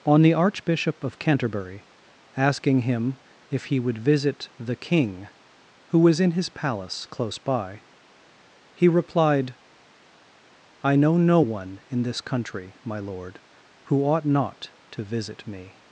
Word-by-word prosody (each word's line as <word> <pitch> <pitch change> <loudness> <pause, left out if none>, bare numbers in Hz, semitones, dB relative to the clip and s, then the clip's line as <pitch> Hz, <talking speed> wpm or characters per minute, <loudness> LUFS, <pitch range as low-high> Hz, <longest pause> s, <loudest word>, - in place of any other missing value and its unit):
On 150 +1 +7
the 160 +1 +8
Archbishop 165 -3 0
of 135 - -7
Canterbury, 105 - -2 0.5
asking 135 0 +2
him 125 +1 -2 0.3
if 135 -3 -4
he 140 -4 0
would 125 -2 -3
visit 145 +3 +1
the 120 0 -5
King, 110 - -1 0.6
who 165 - +4
was 170 +1 +6
in 180 -2 +4
his 175 0 -2
palace 105 - -6
close - - -6
by, 110 -6 -4 0.9
he 175 - +5
replied, 155 -6 +2 1.3
'I 140 0 +4
know 155 +4 +5
no 170 -1 +6
one 100 -7 -2
in 125 -2 -1
this 120 0 -4
country, 105 -6 -7
my 105 -3 -7
lord, 95 -2 -11 0.4
who 140 -1 +1
ought 155 +2 +1
not 140 -7 -1 0.2
to 115 - -9
visit 110 0 -7
me. 95 -2 -14
130 Hz, 140 wpm, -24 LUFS, 110-155 Hz, 1.3 s, the